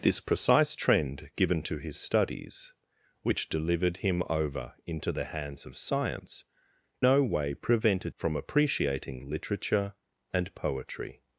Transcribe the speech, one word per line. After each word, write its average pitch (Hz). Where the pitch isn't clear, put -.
This 95
precise 127
trend 73
given 85
to 78
his 73
studies, -
which -
delivered 85
him 90
over 69
into 82
the 71
hands 73
of 69
science, 113
no 135
way 76
prevented 107
from 80
appreciating 69
literature 101
and 90
poetry. 65